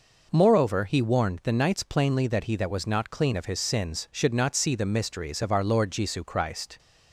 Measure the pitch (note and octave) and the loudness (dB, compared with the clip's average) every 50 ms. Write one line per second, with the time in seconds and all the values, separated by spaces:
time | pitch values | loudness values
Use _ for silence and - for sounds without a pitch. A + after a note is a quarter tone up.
0 | _ _ _ _ _ - - D#3+ F#3 A3 A#3 F#3 C3+ A2 G#2+ F#2 G2+ F#2+ - C#3 | _ _ _ _ _ 0 4 6 6 8 6 6 4 2 2 0 0 2 2 2
1 | A#2 A2 B2+ B2+ A2+ G2 F2+ F#2+ - B2+ A2+ A#2 C3+ E3+ G3 - - _ - D#3 | 2 4 2 2 2 0 -2 -4 -2 -2 0 2 2 0 0 -2 -6 _ 0 0
2 | C#3 C#3 C3+ C3 C3 A#2 A#2 G2+ - - A2 G2 G2+ F2 G2 F#2+ - G#2+ G#2+ G#2+ | 2 2 2 0 0 0 0 -2 0 -2 -2 -2 -2 -4 -4 -4 -2 -2 -2 -2
3 | A2 - - - D#3 C#3 A2+ F2+ - - F#2+ - - - - A2+ F#2 E2 D#2+ - | -2 -4 -4 -2 0 0 0 -2 -4 -4 -6 -4 -2 -2 -2 -2 -2 -4 -6 -8
4 | - - - - - C3+ A#2 A#2+ B2 C3+ - - - E3 C3+ G#2+ G#2+ G2 G#2 A2+ | -10 -10 -6 -2 0 0 2 2 0 0 0 -2 -2 -2 -2 -2 -2 0 0 -2
5 | G#2+ - - F#2 E2 D2 D2+ - A2+ G2 G#2 G2 G2 G2+ A2+ A2+ A2 F#2+ - - | -2 -4 -8 -8 -8 -8 -4 -6 -2 0 0 0 2 2 2 2 2 0 -2 -4
6 | G#2+ F#2 - F#2 E2 - - F#2+ E2 D#2+ - - - _ - - _ _ _ _ | -4 -4 -4 -8 -10 -4 -2 -2 -2 -2 -6 -10 -12 _ -16 -20 _ _ _ _
7 | _ _ | _ _